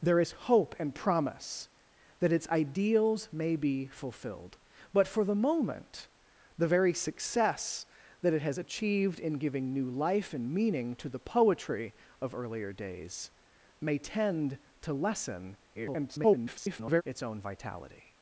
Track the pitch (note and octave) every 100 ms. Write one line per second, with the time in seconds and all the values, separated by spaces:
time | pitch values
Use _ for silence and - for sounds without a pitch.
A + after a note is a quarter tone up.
0 | C3+ E3+ E3 - - A#3 D#3+ - D3+ -
1 | G#3 E3+ C#3 - - - - _ _ _
2 | - _ F3 E3 - E3 D3 C3+ G#3 A3
3 | A3 A3 - D#3 E3 D#3+ C#3+ C3+ C3+ -
4 | C3 - B2 F2+ F2+ - _ - - G3
5 | F#3 A3 G3+ G#3 C4 E4 F#3+ G2+ - -
6 | - _ _ _ _ - E3 F3+ F#3 E3
7 | - - - A#3+ G#3+ C#3 - - - -
8 | - - F3 D#3+ D3+ C#3 E3+ - G#3+ G3+
9 | G3 E3 E3 D3 D3+ C3 C3 C3+ B2+ B2+
10 | D#3 G3+ - C#3+ A#2+ E3+ A3+ D#3 A#2+ B2
11 | C#3+ B2 - A#3+ A3+ F3+ - G#2+ A2 -
12 | - - C3+ - A#2+ A2+ G2+ G2 G2+ F2+
13 | E2 - - _ _ _ _ _ D#3 D3
14 | - G#3+ G#3+ E3 C#3+ C3+ _ _ - C#3
15 | G3 G#3+ - F#2 F#2 G2+ _ - G#3+ C3+
16 | C3+ D3 G#3+ F#3 A#2 - G3+ E3+ A2+ E3
17 | C#3+ B2 B2 G#2+ G2+ G2 A2 F#2 D2+ -
18 | - _